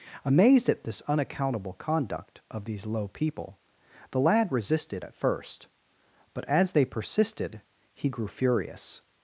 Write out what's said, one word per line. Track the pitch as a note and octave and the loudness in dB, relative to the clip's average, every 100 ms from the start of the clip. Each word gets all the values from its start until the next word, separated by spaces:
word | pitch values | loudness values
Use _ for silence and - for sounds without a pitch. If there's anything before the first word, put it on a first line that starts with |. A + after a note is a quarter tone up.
| - - | -18 -6
Amazed | C#3 C#3+ A3+ C4+ - | 2 6 8 6 4
at | A#2+ | 0
this | - - - | -4 -6 -2
unaccountable | D3+ C3+ - C3+ A#2 F#2+ | 0 0 -2 -2 -2 -6
conduct | - - D#3+ A#2+ D#2+ - - _ | -8 -2 -2 -2 -6 -8 -20 _
of | A2 | -10
these | G2+ G#2 G#2+ | -6 -6 -4
low | A2 G#2 | -4 -6
people, | - D#3 A#2+ F#2 G2+ _ _ _ - - | -4 -4 -4 -12 -14 _ _ _ -20 -6
the | C3 | 0
lad | C#3+ A3 G#3 | 2 2 2
resisted | C3 - D#3 - F#2+ | 0 0 -2 -2 -8
at | - - | -10 -2
first, | C3 F2 - - - _ _ _ _ _ _ | 0 0 -6 -16 -18 _ _ _ _ _ _
but | - | -12
as | - D3+ F#3 | 0 2 4
they | D3+ | 2
persisted, | B2+ A2+ - - G#3+ - E2+ G#2 _ _ _ | 2 -2 -2 0 0 0 -8 -8 _ _ _
he | - C#3+ | -6 -4
grew | B2+ G#2+ | -4 -6
furious. | - B2+ A#2 E2+ F2+ - - _ _ | 0 0 2 -2 -8 -10 -10 _ _